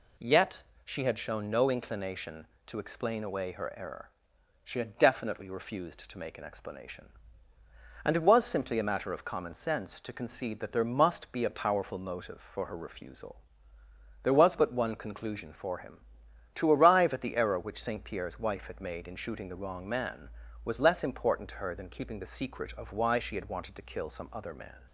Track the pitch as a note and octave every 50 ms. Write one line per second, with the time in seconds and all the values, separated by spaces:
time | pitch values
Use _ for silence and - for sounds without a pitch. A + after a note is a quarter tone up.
0 | _ _ - _ - A#2 C#3 E3 F#3+ - - - - - _ - _ - - D3
1 | C3 B2+ A2+ - - - A2+ G#2+ G#2 G#2 G#2+ A#2 C3 C3+ B2+ B2 - - A#2 G2+
2 | G2 F#2+ F#2 - - - D#2+ D#2+ D2+ _ _ _ _ - - G#2+ G2 - - -
3 | B2 A#2 A2+ A2 G#2+ G2+ F#2+ F#2+ F#2+ F#2 F2+ - F2 - - - F#2+ D#2+ - -
4 | - - _ _ _ _ _ _ _ _ _ _ _ - - B2+ A2+ A2+ G#2 -
5 | D#3 C3+ B2+ - - A2 G2 - G2 F#2+ F#2 F2+ - - A2+ F#2+ F2+ E2 - -
6 | - - - F#2+ E2+ D#2+ - - D2+ D#2 - - - - D2 C2+ - - - -
7 | - - - - - - - - - - - - - - - - - - - -
8 | - - D#3+ E3+ D#3+ F#3 A3 B3 A3+ - - D3+ B2 - A#2+ A2+ G#2 G#2 G2+ F#2
9 | - G2+ F2 - - - - F#2 F2+ E2+ E2+ - - D#3+ D#3 B2 F#2+ F2 - -
10 | - - A#2+ - B2 A2+ - - B2+ A2+ G#2+ G2+ A2 G2+ - A#2+ A2+ A#2 B2 C3+
11 | D#3 E3+ E3+ - - - - B2 A#2 G#2 - - - G#2+ G#2 G2+ F#2+ - G#2 F#2
12 | F#2+ F#2+ F2+ F2+ - - - - - - - G2+ F#2 - F#2+ E2+ E2 - - -
13 | - - - - - - - - - _ - _ - - - - - - - -
14 | - - - - - C3 C#3 C#3+ E3 F3+ - - D#3 A#2+ B2 B2 A#2 A2+ A2 -
15 | - A2 G2+ - - A2 G#2+ G2 F2 D2+ D#2+ - - F#2+ F2+ - - G#1 D#2+ -
16 | - - - - - - - - - _ _ - F3 D#3 D3+ C3+ D#3 E3+ F#3 F#3
17 | F3 D#3 C#3 B2 - A#2 - A#2 A#2 G#2 F#2+ F2+ E2+ G#2 - - - A#2+ A2 G#2
18 | - - A2 F#2+ F2+ E2+ - - A2+ A2 G2+ F2+ - - F#2 - F#2+ F2+ E2+ E2+
19 | F2 F2+ F2+ - - A#2+ A2 G2+ G2+ F2+ F2+ F2+ G2+ F#2+ F#2 F2+ F#2 G2 A#2 B2+
20 | A#2+ - A2 C2+ D2 - - - - - - - - A#2 A2+ - C3+ D#3+ F3 -
21 | - C#3 A#2+ - - A#2 G2 - G#2 G2 - - G2+ F#2 F2 F#2+ F#2+ F2+ - -
22 | - - A2 G2+ F#2+ - - - C3+ B2+ - - - - - - A#2 - G#2 G#2
23 | A2+ A#2 A#2+ A#2+ A2+ - A2 G2 E2+ - G2 F2+ E2+ - G2 - - - - G#2
24 | E2 D2+ - - F2 D#2+ - A2+ - F2 D#2 - - - - - - -